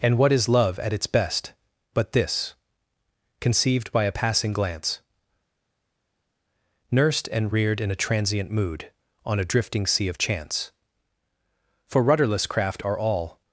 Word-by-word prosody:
And 120 0 +4
what 140 +2 +5
is 125 -5 +3
love 120 -7 +3
at 110 -2 -3
its 105 - -1
best, - - 0 0.4
but - - -1
this? - - 0 0.8
Conceived 125 +1 +2
by 115 -3 +2
a 100 - 0
passing 110 0 0
glance, 90 -6 -2 1.9
Nursed 145 +4 +3
and 110 -2 -1
reared 110 0 +1
in 105 -3 -2
a - - -4
transient 105 -2 -1
mood, 95 -8 -4 0.4
on 105 -2 -1
a - - 0
drifting 100 +1 -1
Sea 95 +1 +3
of 90 - -6
Chance. - - -2 1.1
For 130 - +2
rudderless 135 - +3
craft 95 -3 -3
are 100 - -1
all 100 -7 -3
110 Hz, 140 wpm, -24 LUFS, 100-120 Hz, 1.9 s, what